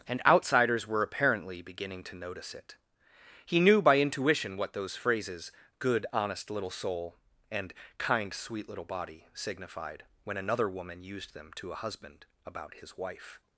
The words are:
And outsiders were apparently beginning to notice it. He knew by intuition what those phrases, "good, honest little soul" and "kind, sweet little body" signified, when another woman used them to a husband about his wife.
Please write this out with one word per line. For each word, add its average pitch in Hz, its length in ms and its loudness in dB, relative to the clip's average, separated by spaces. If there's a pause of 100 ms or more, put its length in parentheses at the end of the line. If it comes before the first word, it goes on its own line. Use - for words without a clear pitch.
And 123 180 -2
outsiders 120 600 6
were 107 160 2
apparently 95 580 0
beginning 92 440 -8
to - 100 -12
notice 87 380 -10
it. - 220 -16 (720)
He 170 140 2
knew 202 220 8
by 143 180 8
intuition 139 580 2
what 98 160 -2
those 98 220 -6
phrases, 95 560 -2 (280)
"good, 120 340 2
honest 104 360 -2
little 101 200 -4
soul" 87 460 -6 (340)
and 98 240 -6 (240)
"kind, 107 360 0
sweet - 360 -6
little 98 160 -8
body" 82 480 -8
signified, 87 720 -8 (180)
when 101 140 -4
another 107 320 0
woman 90 320 -8
used 95 320 -12
them 78 220 -14
to 90 160 -8
a 78 60 -6
husband 76 500 -10 (220)
about 85 300 -10
his - 200 -18
wife. - 440 -10 (180)